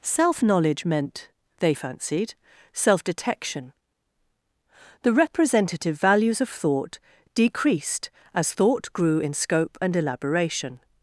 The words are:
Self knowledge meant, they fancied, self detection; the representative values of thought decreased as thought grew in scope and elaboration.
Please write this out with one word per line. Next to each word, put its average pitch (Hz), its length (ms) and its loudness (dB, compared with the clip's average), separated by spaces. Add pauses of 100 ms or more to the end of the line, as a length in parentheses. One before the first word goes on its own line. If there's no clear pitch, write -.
Self 330 400 0
knowledge 170 420 2
meant, 151 460 -2 (300)
they 165 140 2
fancied, 147 640 -6 (380)
self 196 300 2
detection; 147 720 -6 (1300)
the 240 100 4
representative 214 840 2
values 214 420 2
of 254 80 -2
thought - 520 -4 (340)
decreased - 760 0 (220)
as 165 200 -2
thought - 420 0
grew 160 280 0
in 151 160 -4
scope - 460 -2
and 180 160 -2
elaboration. 143 840 -4 (240)